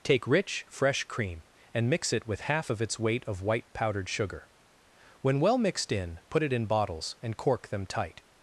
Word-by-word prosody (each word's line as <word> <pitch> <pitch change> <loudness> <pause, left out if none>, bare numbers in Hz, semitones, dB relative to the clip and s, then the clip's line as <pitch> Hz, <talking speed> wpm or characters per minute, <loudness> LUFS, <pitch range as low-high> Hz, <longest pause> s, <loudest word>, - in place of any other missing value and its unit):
Take - - +4
rich, 485 -1 +3
fresh 135 0 +2
cream, 90 -9 -5 0.3
and 115 +1 +2
mix 170 +4 +2
it 115 -1 0
with 100 -3 -4
half 155 -1 0
of 115 -3 -1
its 110 -2 0
weight 115 +3 0
of 100 -4 -5
white 110 +4 0
powdered 105 -4 -1
sugar. - - -3 0.7
When 135 +1 +3
well 225 +9 +6
mixed 195 -9 +1
in, 85 -4 -3
put 160 0 +3
it 150 -4 +1
in 115 -3 0
bottles, 105 -7 0
and 115 -2 -5
cork - - 0
them 100 -2 -5
tight. 95 - -5
115 Hz, 200 wpm, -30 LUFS, 100-140 Hz, 0.7 s, well